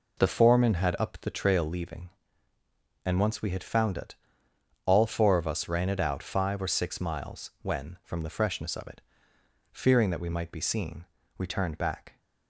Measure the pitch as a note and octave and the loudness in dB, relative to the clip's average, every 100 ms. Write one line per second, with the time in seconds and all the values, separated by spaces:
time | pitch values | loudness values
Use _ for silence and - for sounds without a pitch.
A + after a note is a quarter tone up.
0 | _ _ F#2+ - A#2 B2 B2 E2+ F2+ - | _ _ 0 6 6 8 4 4 0 0
1 | G#2+ - - - G2 F#2 D#2 F2 E2+ - | -4 -4 -8 0 2 2 0 -4 -6 -10
2 | F2+ _ _ _ _ _ _ _ _ _ | -14 _ _ _ _ _ _ _ _ _
3 | F#2 F2+ G#2 - G#2 F#2 - A#2 A2 F2+ | -2 2 2 0 -4 -4 -2 0 0 -2
4 | - - _ _ _ _ _ _ - G2 | -10 -18 _ _ _ _ _ _ 4 4
5 | A2+ - G#2+ F2+ D#2+ D2 - E2+ F#2 F#2+ | 4 2 4 4 0 -4 -2 0 0 0
6 | D#2 C#2 - F#2+ F#2+ G2+ F#2+ - F2 - | -2 -2 -4 -2 -2 -2 -4 -2 -4 -4
7 | F2+ D2+ - - - _ F#2+ D#2 C#2+ F2 | -4 -4 -8 -12 -16 _ -4 -4 -4 -14
8 | _ E2+ D#2+ - G#2+ - D#2 - - - | _ -6 -4 -2 -2 -2 -8 -8 -12 -18
9 | _ _ _ _ _ _ _ - C3 B2+ | _ _ _ _ _ _ _ 0 4 4
10 | G2+ E2 E2+ E2+ E2+ D#2+ - A2 E2 E2 | 4 0 -2 -4 -4 -6 -4 -4 -6 -10
11 | E2+ _ _ - F#2 - F2+ D#2+ E2+ - | -18 _ _ -6 -4 -2 -4 -2 -4 -4
12 | - _ _ _ | -14 _ _ _